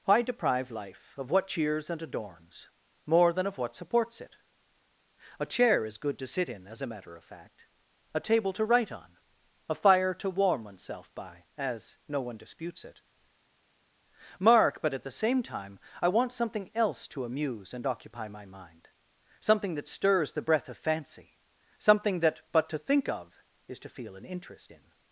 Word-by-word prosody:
Why 205 +5 +6
deprive 130 - -1
life 105 -4 -12
of 135 -2 -8
what 190 +4 +3
cheers 155 -4 -1
and 165 -1 -5
adorns, 95 - -9 0.4
more 170 +2 +6
than 185 +2 -1
of 200 -8 -5
what 120 -1 -3
supports 230 +6 +1
it? - - -16 1.0
A - - -2
chair 240 - +4
is 110 0 -5
good 145 -1 -3
to 130 - -6
sit 180 +7 +2
in 95 -2 -11
(as 110 +6 -5
a 135 - -3
matter 105 -7 -12
of 85 - -19
fact), - - -20 0.4
a 155 - -1
table 220 +1 +3
to 220 - 0
write 235 0 +3
on, - - -14 0.5
a - - 0
fire 185 -2 +5
to 195 - -3
warm 185 - +1
oneself 100 -3 -2
by 85 +1 -13
as€" 130 -6 -3
No 145 -1 -2
one 120 -3 -7
disputes 165 +10 -5
it; - - -18 1.3
mark 225 +4 +6
but 155 -3 -1
at 135 - -6
the 135 - -8
same 230 - +3
time 100 - -9 0.2
I 175 - +3
want 240 +6 +2
something 220 -5 0
else 225 -3 +2
to 135 -4 -6
amuse 125 -5 -4
and 125 - -8
occupy 120 -4 -5
my 105 -1 -14
mind, 90 -4 -19 0.5
something 205 -4 +3
that 145 - -2
stirs 190 -6 +3
the - - -3
breath 160 -2 +1
of - - -11
fancy, 155 -2 -1 0.4
something 210 -3 +4
that 160 -1 +2
but 160 -1 +3
to 155 - -2
think 275 - +1
of 85 0 -6 0.3
is - - -6
to - - -11
feel - - -12
an 95 - -16
interest 180 -1 -8
in. - - -24
155 Hz, 185 wpm, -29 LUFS, 120-195 Hz, 1.3 s, Why